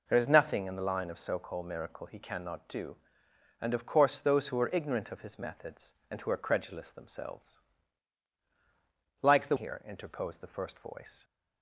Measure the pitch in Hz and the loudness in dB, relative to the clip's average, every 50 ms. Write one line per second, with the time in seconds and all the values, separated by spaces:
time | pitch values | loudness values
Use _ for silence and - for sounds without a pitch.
0 | _ _ 120 120 120 127 151 156 139 - 127 104 95 95 95 95 95 95 95 95 | _ _ 4 4 6 8 8 8 8 6 -2 -2 -2 -2 -4 -2 0 0 0 0
1 | 92 85 85 - - - 92 90 - - 92 90 87 87 87 82 80 - - - | -2 -4 -6 -8 -4 -4 -4 -4 -4 -6 -8 -6 -6 -6 -4 -6 -6 -6 -8 -12
2 | 92 - - 101 - - - 90 90 87 85 78 _ - - 120 90 71 - _ | -14 -12 -12 -14 -10 -8 -8 -6 -6 -6 -8 -8 _ -6 -6 -4 -4 -6 -8 _
3 | _ _ _ _ _ _ _ _ _ _ _ _ - 120 117 117 - - - 160 | _ _ _ _ _ _ _ _ _ _ _ _ -4 -2 -2 -2 -4 2 6 6
4 | 143 135 - - - 143 143 143 139 - 131 123 123 - 175 175 147 147 131 110 | 6 6 4 0 2 4 4 4 2 0 0 0 0 2 2 -2 0 0 -2 -2
5 | 98 - 104 - - 104 - - 123 78 - _ - 82 80 - - - _ _ | -2 -4 -10 -10 -10 -12 -10 -8 -8 -10 -10 _ -12 -12 -12 -12 -20 -20 _ _
6 | _ _ 95 104 - 113 95 - - - 110 98 - - 90 82 80 - - - | _ _ -10 -6 -2 -2 -2 -2 2 2 2 2 2 -4 -10 -10 -10 -10 -14 -16
7 | 120 - - - - - - - - - - - _ _ _ _ _ _ _ _ | -14 -12 -10 -8 -8 -8 -10 -12 -16 -20 -20 -20 _ _ _ _ _ _ _ _
8 | _ _ _ _ _ _ _ _ _ _ _ _ _ _ _ _ _ _ _ _ | _ _ _ _ _ _ _ _ _ _ _ _ _ _ _ _ _ _ _ _
9 | _ _ _ _ - 139 143 139 139 - 147 123 110 67 64 - - - 101 90 | _ _ _ _ 6 8 8 8 6 2 -2 0 0 -8 -8 -10 -10 -12 -12 -12
10 | - 90 - - 101 85 82 - - 85 - - 92 - - - - - - - | -12 -12 -6 -6 -6 -6 -6 -10 -16 -10 -6 -6 -6 -6 -8 -14 -14 -14 -14 -12
11 | - - - - - _ _ _ _ _ _ _ | -14 -14 -16 -16 -18 _ _ _ _ _ _ _